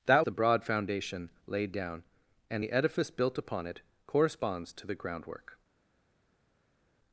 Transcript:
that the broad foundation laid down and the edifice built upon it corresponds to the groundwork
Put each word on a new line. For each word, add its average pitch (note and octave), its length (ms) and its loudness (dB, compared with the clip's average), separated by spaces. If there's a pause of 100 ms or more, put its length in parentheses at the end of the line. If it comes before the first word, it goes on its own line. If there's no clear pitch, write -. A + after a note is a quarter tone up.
that C#3+ 180 8
the A2+ 100 0
broad A2+ 320 4
foundation G2 640 -2 (160)
laid G2+ 240 -2
down F2 320 -4 (480)
and G#2+ 140 -2
the A2 100 -4
edifice D3+ 380 0
built B2+ 280 0
upon F2+ 280 -4
it E2+ 160 -8 (240)
corresponds A2 680 0
to - 120 -14
the G2 80 -4
groundwork - 640 -10 (1500)